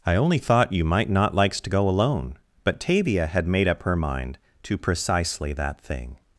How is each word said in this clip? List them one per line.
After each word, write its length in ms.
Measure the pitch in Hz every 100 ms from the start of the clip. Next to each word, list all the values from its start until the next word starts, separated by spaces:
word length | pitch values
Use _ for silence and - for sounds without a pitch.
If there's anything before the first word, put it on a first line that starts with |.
"I 100 | -
only 220 | 87 156 156
thought 360 | - 120 123
you 100 | 92
might 260 | 80 92 -
not 260 | 95 101
likes 260 | 95 101 -
to 80 | -
go 220 | 95 98
alone." 460 | 92 123 110 64 67 _ _
But 160 | - -
Tavia 460 | - 185 180 95 78
had 220 | 92 85
made 200 | 92 95
up 160 | 82
her 120 | 95 87
mind 420 | 76 65 65 64 _ _
to 140 | - 98
precisely 760 | - 87 - 90 85 - 73
that 280 | 71 71 71
thing. 360 | - 69 62 65 _